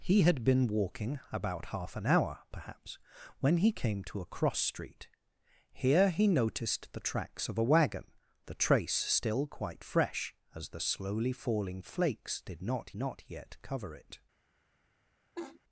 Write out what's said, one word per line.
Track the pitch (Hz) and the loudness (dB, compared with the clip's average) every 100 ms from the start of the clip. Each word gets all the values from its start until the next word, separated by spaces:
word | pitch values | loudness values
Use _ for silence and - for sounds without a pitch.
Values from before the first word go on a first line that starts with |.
He | - 202 | 6 6
had | 165 143 | 6 6
been | 117 131 | 4 4
walking | 120 107 95 - 104 143 - | 4 2 0 -2 -4 -6 -6
about | 98 95 87 - | -4 -2 -4 -4
half | 98 87 | -6 -6
an | - 104 | -4 2
hour, | 165 92 73 _ | 4 2 -4 _
perhaps, | - - - - - - - - - | -10 -10 -14 -16 -18 -18 -20 -20 0
when | 135 170 | 2 4
he | 214 | 4
came | - 113 101 | 4 0 0
to | 92 104 | -4 -8
a | |
cross | 90 - 156 - | -8 0 0 0
street. | - - 78 - - _ _ _ _ _ _ | -4 -6 -12 -12 -20 _ _ _ _ _ _
Here | - 131 156 196 | -2 4 6 4
he | 165 208 | 4 4
noticed | 160 113 - 113 - - | 4 2 0 -4 -4 -6
the | - | -8
tracks | - 113 78 - - | -4 -4 -4 -8 -4
of | 101 | 0
a | 117 | 4
wagon, | 160 139 - - _ _ _ - | 4 4 -2 -12 _ _ _ -14
the | |
trace | - - 131 87 | -4 4 4 4
still | - - - 113 113 | -4 0 -2 0 -2
quite | 147 - 95 - | -2 -4 -6 -8
fresh, | - 170 143 - - _ _ | -2 0 0 -2 -8 _ _
as | 82 - | -12 -10
the | 85 | -6
slowly | - - 98 107 123 | -4 -4 -2 0 -2
falling | - - 107 98 92 | -2 -2 0 -2 -6
flakes | - - 175 110 - - | -8 -2 -2 -2 -8 -10
did | - 82 | -8 -6
not | 120 127 - 101 | -4 -4 -4 -6
not | 131 - - | -6 -6 -12
yet | 82 - - | -12 -12 -16
cover | - 135 101 | -8 -8 -6
it. | 73 - - _ _ _ _ _ _ _ _ _ _ _ - 269 330 _ | -12 -16 -20 _ _ _ _ _ _ _ _ _ _ _ -12 -12 -16 _